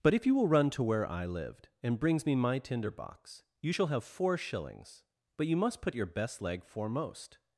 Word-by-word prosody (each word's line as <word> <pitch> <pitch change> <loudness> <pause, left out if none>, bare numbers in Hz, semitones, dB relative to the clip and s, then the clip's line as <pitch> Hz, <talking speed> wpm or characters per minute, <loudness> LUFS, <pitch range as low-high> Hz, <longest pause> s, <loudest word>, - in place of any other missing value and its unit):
But 155 - +8
if 230 - +1
you 265 - +7
will 260 -6 +5
run 150 -3 +6
to 135 -2 -1
where 110 -2 +2
I 90 +1 -5
lived 90 -2 -8
and 120 -1 0
brings 160 -1 +3
me 150 - +3
my 125 0 +3
Tinder 125 -5 -3
box, - - -14 0.2
you 160 - 0
shall 185 +2 +2
have 130 -7 -1
four 185 -2 0
shillings: - - -8 0.3
but 150 - 0
you 165 +1 +3
must 230 +5 +1
put - - -2
your 115 -4 -2
best 105 +7 -5
leg 90 -1 -4
foremost." 110 +5 -6
130 Hz, 220 wpm, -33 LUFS, 110-165 Hz, 0.3 s, But